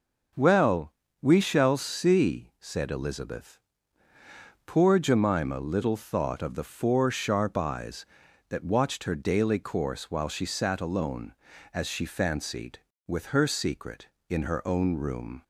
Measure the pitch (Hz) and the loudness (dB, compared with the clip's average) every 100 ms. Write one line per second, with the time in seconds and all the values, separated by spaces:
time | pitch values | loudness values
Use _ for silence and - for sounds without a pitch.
0 | _ _ _ - 143 196 135 87 76 _ | _ _ _ 2 4 6 4 2 -2 _
1 | _ _ 127 180 - 156 131 139 - - | _ _ 4 4 6 4 4 2 -4 0
2 | 170 185 110 60 - _ - - 69 69 | 2 4 2 -2 -12 _ -8 -6 -4 -4
3 | 71 67 62 60 - - _ _ _ _ | -4 -6 -10 -12 -14 -20 _ _ _ _
4 | _ _ - - - _ - 156 185 190 | _ _ -20 -20 -20 _ -2 4 6 6
5 | 143 117 104 90 69 67 71 92 117 110 | 4 4 4 2 0 -4 -2 0 0 -2
6 | - 98 69 64 76 64 76 - 117 127 | -4 -2 -2 -4 -6 -6 -10 -4 0 2
7 | 131 - - 101 104 98 78 64 57 - | 0 -2 0 0 0 -2 -2 -4 -8 -14
8 | - _ _ _ _ 82 85 113 139 - | -20 _ _ _ _ -8 0 0 0 -2
9 | - 80 67 95 110 104 - 95 69 64 | -4 -2 0 2 2 0 -2 -4 -4 -6
10 | - 80 76 - 95 - 101 95 85 95 | -6 -4 -4 -4 -6 -2 -2 -2 -2 -2
11 | 76 62 57 _ _ - - 92 78 - | -2 -6 -12 _ _ -20 -10 -6 -6 -4
12 | 85 - 90 76 - 60 62 - _ _ | -6 -2 -2 -2 -6 -10 -12 -18 _ _
13 | - 82 - 135 147 - 85 69 62 57 | -8 -6 0 0 2 0 -4 -6 -12 -16
14 | - _ _ 85 78 82 - 90 92 80 | -20 _ _ -4 -2 -4 -2 0 0 0
15 | 71 62 58 64 | -4 -4 -8 -12